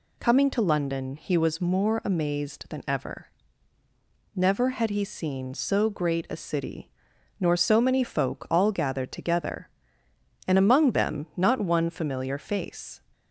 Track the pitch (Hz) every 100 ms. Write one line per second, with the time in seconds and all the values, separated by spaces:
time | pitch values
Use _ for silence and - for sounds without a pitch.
0 | _ _ - 254 277 254 190 151 143 139
1 | 131 139 - 175 160 - 175 185 208 226
2 | 214 175 151 147 143 - - 147 - 139
3 | - - - _ _ _ _ _ _ _
4 | _ _ _ 185 180 202 262 254 226 202
5 | 202 - 156 135 131 131 - 196 214 202
6 | 175 165 - - - 147 123 - - _
7 | _ _ _ _ 175 175 - 220 247 262
8 | 247 - 131 135 - 170 208 196 139 135
9 | 131 - - 170 - - 180 _ _ _
10 | _ _ _ _ - 190 196 269 294 139
11 | 73 135 151 - 190 262 185 170 165 -
12 | 156 131 131 139 - 208 - - - -
13 | _ _ _